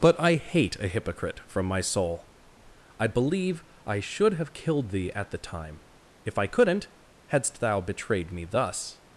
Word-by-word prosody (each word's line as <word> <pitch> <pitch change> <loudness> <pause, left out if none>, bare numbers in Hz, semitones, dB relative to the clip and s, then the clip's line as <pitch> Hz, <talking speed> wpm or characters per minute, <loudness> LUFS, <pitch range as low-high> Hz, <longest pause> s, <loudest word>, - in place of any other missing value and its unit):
But 165 -1 +8
I 170 +1 +7
hate 160 +2 +1
a 100 - -1
hypocrite 90 - -4
from 95 -1 -3
my 95 0 0
soul. 85 -1 -1 0.7
I 110 - +3
believe 170 - +1 0.2
I 105 -1 -1
should 205 - +3
have 165 -4 -4
killed 145 - -1
thee 95 -2 -2
at - - -5
the - - -6
time, 80 -2 -11 0.4
if - - -6
I 100 - +3
couldn't, 205 - +4 0.4
hadst - - +1
thou 105 -4 +2
betrayed 90 -2 -3
me 85 -1 -8
thus. - - -1
110 Hz, 170 wpm, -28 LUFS, -, 0.7 s, But